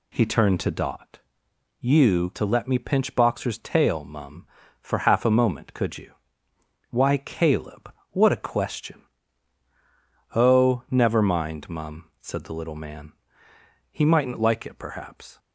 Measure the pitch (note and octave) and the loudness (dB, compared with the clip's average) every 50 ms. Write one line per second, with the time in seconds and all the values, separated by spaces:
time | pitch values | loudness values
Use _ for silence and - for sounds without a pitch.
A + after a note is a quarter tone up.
0 | _ _ - - A#2 A2 - A#2 A2 G2+ F#2 F2 - F#2+ D#2 - D#2+ C#2 - - | _ _ -2 -2 0 2 2 2 4 4 2 0 -2 -4 -4 -2 -4 -6 -6 -10
1 | - _ - - _ _ _ _ _ _ _ _ _ _ _ _ - B2 C#3 D#3+ | -18 _ -20 -20 _ _ _ _ _ _ _ _ _ _ _ _ -2 2 4 6
2 | C#3 A2 F#2 F2 F2 F2+ _ - A2 G2 A2+ A#2+ - - C3 B2 - - D3 C3+ | 6 6 4 2 0 -2 _ -4 -2 0 0 -2 0 -2 -2 -2 -2 -2 -2 -2
3 | B2 - _ - A#2+ A#2 - - - B2 A2 - _ - - E3 D3+ A2+ E2+ D#2 | -2 -2 _ 2 2 2 2 -2 -6 -6 -6 -6 _ -2 0 2 2 2 0 -2
4 | D2 D2 D#2 D2 C#2+ C#2 C#2+ F2 - _ _ - - _ _ _ _ - - G#2+ | -6 -10 -12 -12 -12 -12 -14 -18 -20 _ _ -20 -20 _ _ _ _ -4 -2 2
5 | - A#2 G#2 - - A#2 G#2+ A#2+ A#2+ G#2 D#2 C#2 - - _ - G2+ F2 - - | 4 4 4 4 4 2 4 4 4 2 0 -4 -10 -16 _ -6 -6 -4 -4 -10
6 | - - _ _ _ _ _ _ _ _ _ _ _ _ _ _ _ _ - A#2 | -16 -18 _ _ _ _ _ _ _ _ _ _ _ _ _ _ _ _ 0 0
7 | C3+ C#3 C#3+ C#3 _ - - - E3+ D#3 A#2+ E2+ - - - - _ - _ _ | 2 2 2 -2 _ -10 -4 0 2 2 2 0 -2 -10 -18 -18 _ -20 _ _
8 | _ _ _ F3+ G#3 F#3+ C3+ G2+ - - - G#2+ F#2+ - - - - - - - | _ _ _ 2 2 2 2 0 -6 -4 -2 -2 -2 -2 -6 -12 -14 -16 -20 -20
9 | _ _ _ _ _ _ _ _ _ _ _ _ _ _ _ _ _ _ _ _ | _ _ _ _ _ _ _ _ _ _ _ _ _ _ _ _ _ _ _ _
10 | _ _ _ _ _ _ - A#2 A#2+ B2+ B2+ C3 B2+ C3 B2+ A#2+ _ _ C3 B2+ | _ _ _ _ _ _ 0 2 4 6 6 6 4 4 2 -2 _ _ 2 2
11 | A#2+ A2+ A2 A2+ G#2 G2 F2+ E2+ D#2+ D#2 D#2 D#2 - - E2+ D#2+ D#2 D#2 D2+ E2 | 2 4 4 2 2 2 2 0 -2 -4 -6 -10 -10 -10 -8 -8 -8 -8 -10 -14
12 | - _ _ _ - - - E2 - - D#2+ D#2+ D#2+ D#2+ D#2 D#2 D#2 D2+ D2+ D2 | -16 _ _ _ -12 -10 -8 -8 -8 -8 -8 -8 -8 -8 -8 -10 -10 -10 -12 -14
13 | D2+ D#2 _ _ _ _ _ _ _ - - - _ _ _ _ _ _ _ - | -16 -18 _ _ _ _ _ _ _ -20 -20 -20 _ _ _ _ _ _ _ 0
14 | D3+ D3+ E3 D#3 C#3+ B2+ A#2+ A2 A2 A2+ A2+ - - - - _ - D2+ - - | 2 2 2 2 0 -2 -4 0 0 0 0 0 -6 -16 -12 _ -12 -10 -10 -12
15 | - - - _ - - - _ _ _ | -12 -14 -18 _ -20 -20 -20 _ _ _